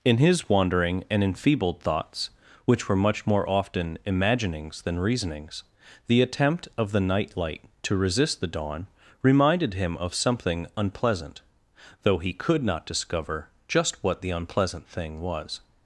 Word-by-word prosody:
In 120 -3 +6
his 165 +5 +5
wandering 90 -2 +3
and 105 -1 +3
enfeebled 95 - +1
thoughts, - - -2 0.3
which 125 -2 +3
were 100 - +3
much 105 +3 +1
more 105 -2 +3
often 95 -4 -1
imaginings 95 -6 0
than 85 0 -3
reasonings, 90 -7 -3 0.4
the 120 +1 +6
attempt 145 +6 +1
of 110 -3 -1
the 105 -2 +2
night 95 +2 -1
light 80 -4 -5 0.2
to - - 0
resist 135 - +2
the - - -1
dawn 80 +2 -7 0.3
reminded 140 - +5
him 90 -3 -2
of 90 +1 -5
something 90 -9 0
unpleasant, 100 -5 -2 0.6
though 100 -3 +4
he 90 +1 -4
could 160 - +1
not 95 -9 -2
discover 80 -1 -4 0.2
just - - +1
what - - 0
the 90 - -4
unpleasant 85 0 -2
thing 80 -2 -8
was. 85 -3 -6
95 Hz, 150 wpm, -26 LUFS, 85-120 Hz, 0.6 s, In